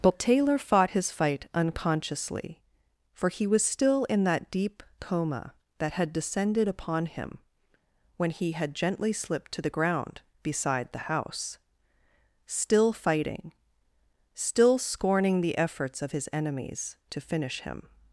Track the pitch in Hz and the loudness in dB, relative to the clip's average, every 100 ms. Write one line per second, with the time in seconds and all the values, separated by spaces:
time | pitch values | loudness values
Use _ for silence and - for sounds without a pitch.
0 | 185 - - 262 285 285 - 202 185 202 | 4 4 2 4 4 2 4 4 4 2
1 | - - 151 143 - 170 165 - 175 156 | -2 0 0 0 -4 0 0 0 0 0
2 | - 147 - - - - _ _ _ _ | -2 -8 -6 -8 -8 -16 _ _ _ _
3 | _ - 180 - 202 214 - - 269 269 | _ -2 -2 0 2 2 2 2 2 4
4 | 254 208 185 165 - 185 202 - - _ | 2 2 4 2 -2 -4 -4 -6 -20 _
5 | - 175 165 127 - _ _ _ 156 180 | -4 -2 0 -4 -8 _ _ _ -4 -2
6 | 165 165 - 202 202 214 208 - - 160 | -2 -2 -4 -2 0 2 0 -2 -4 -2
7 | 160 - - - _ _ _ _ _ _ | -2 -6 -10 -12 _ _ _ _ _ _
8 | _ - 170 160 170 160 151 147 175 196 | _ -4 -2 0 -4 -2 -6 -2 -2 0
9 | 220 214 - 156 - - 151 156 165 165 | -2 -4 -4 -6 -4 -6 -4 0 0 0
10 | - - _ _ 156 147 143 131 123 - | -4 -12 _ _ -6 -4 -2 -2 -4 -10
11 | - 156 - - - - _ _ _ _ | -4 -4 -4 -8 -10 -12 _ _ _ _
12 | _ _ _ _ - - - 214 226 220 | _ _ _ _ -8 -6 2 4 4 2
13 | 175 156 151 - 165 _ _ _ _ _ | 0 0 -2 -8 -12 _ _ _ _ _
14 | _ _ _ - - - 240 254 - - | _ _ _ -8 -2 6 6 6 0 -2
15 | 190 196 196 185 170 - 165 - - - | 2 4 4 2 2 0 -2 -2 -6 -4
16 | 139 147 - 156 156 139 117 - - - | -6 -6 -4 -4 -2 -4 -8 -10 -12 -14
17 | _ - - 165 131 - - 62 - - | _ -12 -4 -4 -4 -6 -8 -10 -14 -20
18 | - | -20